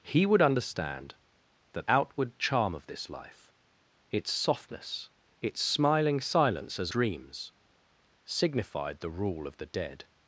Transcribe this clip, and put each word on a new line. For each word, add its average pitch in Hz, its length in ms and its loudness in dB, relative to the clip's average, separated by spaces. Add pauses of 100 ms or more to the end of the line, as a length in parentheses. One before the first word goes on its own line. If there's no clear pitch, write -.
He 170 220 4
would 202 160 6
understand 78 720 0 (580)
that 113 140 -4
outward 131 500 2
charm 107 380 2
of 71 120 -12
this - 220 -12
life - 420 -16 (600)
its - 200 -2
softness, - 800 -4 (320)
its - 200 -4
smiling 147 600 2
silence 127 580 0
as 90 120 -4
dreams 95 640 -4 (720)
signified 98 760 -2
the 85 80 -6
rule 82 380 -4
of 71 100 -10
the 78 100 -10
dead. 73 380 -6 (240)